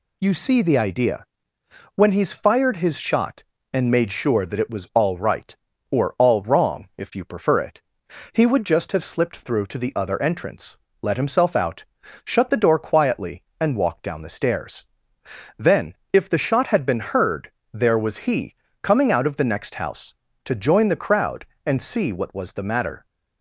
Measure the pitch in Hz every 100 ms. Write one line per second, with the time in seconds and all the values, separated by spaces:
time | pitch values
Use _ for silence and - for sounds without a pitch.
0 | _ _ 190 180 - 254 170 135 107 92
1 | 117 - - _ _ _ _ - - -
2 | 208 196 190 - 208 240 262 190 170 -
3 | - 139 95 - _ _ _ 131 123 123
4 | 110 - 147 113 90 98 110 110 87 117
5 | 101 87 107 78 - - _ _ _ 127
6 | 92 - 127 107 101 151 123 69 - -
7 | 95 101 87 87 - 117 64 - _ _
8 | _ - - - 233 254 196 165 - 185
9 | - - 165 - - 113 101 131 120 101
10 | 95 95 151 175 - - - - _ _
11 | 104 101 139 - 175 117 87 - - _
12 | - - - - 254 254 196 156 - 156
13 | 139 - 90 87 _ _ 160 113 87 -
14 | - 80 78 - 127 95 - - _ _
15 | _ _ - - - - 120 185 82 -
16 | _ 190 180 156 - 226 262 196 131 120
17 | - 254 139 76 - _ _ 107 120 113
18 | 107 - - 196 80 _ _ _ - 226
19 | 269 131 139 143 127 101 - - 78 -
20 | - _ _ _ - 117 113 190 220 170
21 | - 208 95 62 - _ - 135 - 233
22 | 160 90 95 95 92 - 98 117 90 65
23 | _ _ _ _